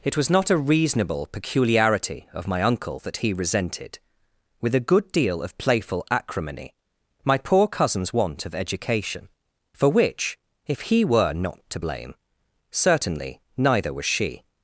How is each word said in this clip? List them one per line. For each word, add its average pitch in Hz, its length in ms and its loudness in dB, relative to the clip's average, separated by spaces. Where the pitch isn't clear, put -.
It 139 140 -2
was 143 120 0
not 190 200 2
a 190 80 4
reasonable 135 720 0
peculiarity 110 1000 0
of 87 140 -6
my 92 140 0
uncle 104 380 0
that - 180 -10
he 110 160 -2
resented, 90 680 -4
with 120 140 0
a 131 60 4
good 185 320 2
deal 92 320 0
of - 140 -10
playful 117 520 0
acrimony, 76 640 -6
my 135 140 2
poor 190 300 4
cousin's 113 440 -2
want 90 340 -2
of 82 100 -10
education, 98 720 -4
for 139 160 4
which, - 480 0
if 143 160 -6
he 226 240 2
were 110 280 4
not 87 260 -4
to - 100 -8
blame, 67 360 -6
certainly 80 720 0
neither 120 340 2
was 69 140 -6
she. - 380 -4